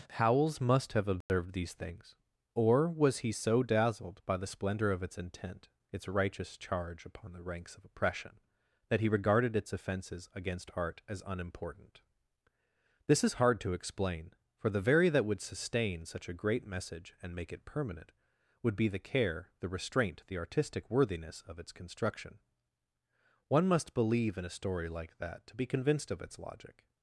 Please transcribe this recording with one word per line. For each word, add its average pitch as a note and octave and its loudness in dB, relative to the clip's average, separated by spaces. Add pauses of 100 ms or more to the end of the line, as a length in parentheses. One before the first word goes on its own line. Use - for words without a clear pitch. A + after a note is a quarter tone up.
Howells C#3 4
must B2+ 2
have G2+ 2
observed F#2 0
these F2+ -4
things, - -10 (380)
or A#2+ 6
was D3+ 2
he A#2 0
so A2+ 2
dazzled A2 2
by F#2+ 0
the F#2+ -6
splendor G#2 0
of F2+ 0
its F2 -8
intent, F2+ -10 (220)
its - -8
righteous F#2+ 0
charge F2 -6
upon F2+ -16
the F2 -16
ranks F2 -8
of - -20
oppression, - -2 (500)
that G#2+ 2
he A2 4
regarded G#2+ 4
its - 0
offenses F#2 -6
against F2+ -6
art E2+ -4
as G2 -8
unimportant. F2+ -10 (1040)
This D3 6
is A#3 2
hard B2 6
to F#2+ 0
explain, F2 -4 (220)
for - -2
the G2+ 2
very D#3 6
that C#3 4
would G#2 0
sustain G2 -4
such - -10
a F2+ -6
great G#2+ 0
message F#2 -8
and F2 -10
make F2 -6
it - -14
permanent - -6 (500)
would A2 0
be A2+ 4
the F#2+ -2
care, E2+ -2 (100)
the F#2+ -6
restraint, F#2 -2
the F#2 -6
artistic - -4
worthiness F#2 0
of E2 -14
its - -14
construction. - -6 (1080)
One E3 6
must E3+ 2
believe A2+ 4
in F#2 -4
a F2 -8
story F2+ -2
like E2 -8
that - -10
to - -20
be B2 -2
convinced C#3 0
of F2+ -4
its - -12
logic. - -16 (140)